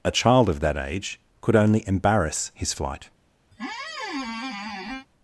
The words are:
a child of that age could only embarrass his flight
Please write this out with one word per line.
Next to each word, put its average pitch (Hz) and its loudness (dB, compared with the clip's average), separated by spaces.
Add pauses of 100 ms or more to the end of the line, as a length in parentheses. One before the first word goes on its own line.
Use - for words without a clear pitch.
a 90 0
child 120 6
of 76 -2
that 73 0
age 71 -8 (220)
could 113 2
only 107 6
embarrass 98 0
his - -6
flight - -8 (2250)